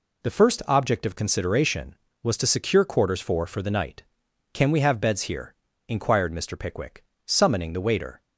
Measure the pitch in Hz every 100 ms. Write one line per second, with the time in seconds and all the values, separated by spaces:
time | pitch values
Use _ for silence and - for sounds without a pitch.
0 | _ _ - - 233 - - 139 131 117
1 | 110 - 104 - 90 113 151 - 67 -
2 | _ _ 117 107 127 120 - 196 196 -
3 | 95 92 - 85 85 104 98 104 78 -
4 | _ _ _ _ _ - 139 160 143 117
5 | 113 101 - 78 58 _ _ _ - 110
6 | - 107 90 82 - - 87 - 67 -
7 | _ _ - - 196 101 82 85 101 104
8 | 65 - _